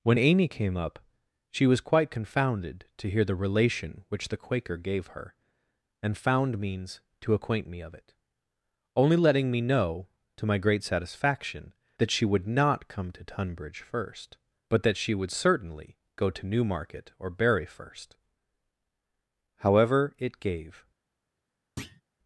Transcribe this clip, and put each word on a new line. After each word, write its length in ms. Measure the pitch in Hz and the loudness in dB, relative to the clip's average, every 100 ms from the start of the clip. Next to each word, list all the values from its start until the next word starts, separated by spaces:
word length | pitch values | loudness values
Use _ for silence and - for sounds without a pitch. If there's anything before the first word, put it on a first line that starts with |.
When 140 | 117 117 | 4 4
Amy 320 | 135 185 170 | 6 4 2
came 300 | - 101 90 | -2 -2 -2
up, 220 | 80 - _ _ _ _ _ | -6 -8 _ _ _ _ _
she 160 | - 131 | 2 4
was 140 | 123 | 4
quite 280 | - 160 156 | 4 2 2
confounded 760 | 117 104 139 135 107 82 90 - - | -6 -4 0 0 -2 -6 -12 -18 -10
to 120 | 104 | -2
hear 160 | 107 101 | 0 0
the 100 | 92 | 0
relation 720 | 98 104 117 - - - - | 0 2 2 0 -8 -12 -10
which 220 | 104 - | -10 -8
the 80 | - | -10
Quaker 400 | - 123 - 85 | -6 -6 -6 -8
gave 300 | 92 98 - | -4 -4 -6
her, 280 | - - _ _ _ _ _ _ _ | -14 -16 _ _ _ _ _ _ _
and 160 | 104 104 | -4 -2
found 400 | 135 131 135 107 | 0 0 0 -4
means 440 | 101 95 90 - _ _ | -6 -8 -10 -16 _ _
to 140 | - | -2
acquaint 340 | 107 - 110 78 | -2 0 -4 -4
me 140 | 87 | -12
of 120 | 82 | -14
it; 200 | 78 _ _ _ _ _ _ _ _ _ - | -18 _ _ _ _ _ _ _ _ _ 2
only 220 | 143 170 | 4 6
letting 340 | 160 139 135 | 6 4 2
me 80 | 120 | 0
know, 480 | 120 135 90 82 98 _ _ - | 2 2 2 -4 -10 _ _ -4
to 80 | 107 | 0
my 120 | 101 | 2
great 280 | 101 104 - | 2 2 0
satisfaction, 880 | 90 87 - 143 135 - - - _ _ - | -4 -4 -2 -2 -2 -8 -12 -16 _ _ -2
that 140 | 113 | -2
she 120 | - | 2
would 240 | 107 98 92 | 2 2 2
not 400 | 123 147 131 - | 0 2 0 -6
come 240 | - 92 | -8 -8
to 140 | - 87 | -10 -12
Tunbridge 560 | - 92 87 78 - | -6 -6 -6 -12 -14
first, 560 | - 120 101 - - - _ _ _ | -8 -8 -8 -12 -20 -20 _ _ _
but 140 | 110 | 2
that 120 | 113 98 | 2 0
she 180 | - | -2
would 180 | 101 95 | -2 -2
certainly 680 | - 180 165 82 76 - _ _ - | 0 0 0 -4 -14 -18 _ _ -2
go 140 | 98 | -2
to 180 | - 95 | -2 -2
Newmarket 640 | 113 113 85 - - - _ | 0 0 -2 -6 -14 -16 _
or 100 | 92 | -10
Bury 360 | 87 117 101 76 | 0 2 2 -2
first. 500 | - - - - _ _ _ _ _ _ _ _ _ _ _ _ _ _ _ | -16 -20 -18 -20 _ _ _ _ _ _ _ _ _ _ _ _ _ _ _
However, 580 | 101 101 113 135 143 _ | 4 6 6 2 0 _
it 220 | 127 - | -8 -6
gave 460 | 101 85 80 - _ _ _ _ _ _ _ _ _ - - _ _ _ | -6 -6 -10 -20 _ _ _ _ _ _ _ _ _ -14 -14 _ _ _